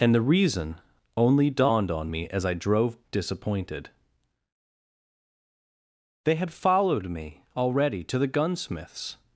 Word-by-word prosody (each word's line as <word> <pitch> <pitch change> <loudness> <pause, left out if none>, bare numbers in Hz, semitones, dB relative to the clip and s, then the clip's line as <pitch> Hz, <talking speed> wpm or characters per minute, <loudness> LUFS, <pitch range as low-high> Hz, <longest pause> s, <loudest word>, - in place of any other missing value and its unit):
And 120 -1 +6
the 115 - +5
reason 115 - +2 0.3
only 135 +5 +5
dawned 115 -8 +2
on 80 -1 -4
me 80 +1 -5
as 95 -1 -3
I 90 -1 0
drove 115 +6 0
disappointed: 100 0 -4 2.4
they 160 +1 +4
had 170 +1 -4
followed 185 - +2
me 80 -3 -10
already 125 -5 0
to 130 - -3
the 140 - +2
gunsmith's! 150 - -4
115 Hz, 120 wpm, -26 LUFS, 90-145 Hz, 2.4 s, And